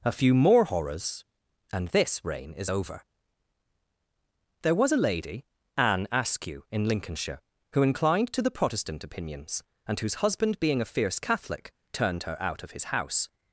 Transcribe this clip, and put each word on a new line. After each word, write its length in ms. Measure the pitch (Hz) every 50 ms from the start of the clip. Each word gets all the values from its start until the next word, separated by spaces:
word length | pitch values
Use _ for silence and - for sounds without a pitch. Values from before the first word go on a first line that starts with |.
| -
A 80 | 123
few 220 | - - 135 127 127
more 320 | 127 139 175 226 240 214
horrors, 580 | - 98 85 76 71 73 - - - - - - _ _ _ _ _ _ _ _ _
and 180 | - 95 90 -
this 360 | - 208 185 - - - -
reign 280 | 85 73 65 65 76 78
is 180 | - 98 95
over. 340 | 95 98 92 - - - _ _ _ _ _ _ _ _ _ _ _ _ _ _ _ _ _ _ _ _ _ _ _ _ _ _ _ _ _ _ _ _
There 140 | - 160 165
was 180 | 185 254 277 311
a 40 |
lady, 480 | 269 175 113 92 82 - 73 82 127 - _ _ _ _ _ _
Anne 300 | - 123 113 98 92 98 -
Askew, 520 | 120 127 123 - - - - 90 73 69 - _
in 160 | - 107 107
Lincolnshire, 540 | 110 110 101 - - 82 - - - 69 67 _ _ _ _ _ _ -
who 100 | 139 139
inclined 480 | 135 131 - 160 156 170 196 240 - -
to 80 | -
the 100 | 220 254
Protestant 520 | - - - 127 - 107 - - 80 73 -
opinions, 580 | 78 - - 85 78 73 71 78 - - - - _ _ _ _
and 120 | - 110 -
whose 160 | 113 107 -
husband 440 | - - 214 202 _ 226 220 214 _
being 200 | 165 156 143 127
a 40 | 113
fierce 340 | - - 135 113 95 - -
Catholic, 540 | - - 233 - - - 85 - _ - _ _ _ _
turned 320 | - - 123 98 90 85 -
her 140 | 92 80 80
out 220 | 92 92 80 - -
of 80 | -
his 140 | - - -
house. 440 | - - 120 76 - - - - - _ _ _ _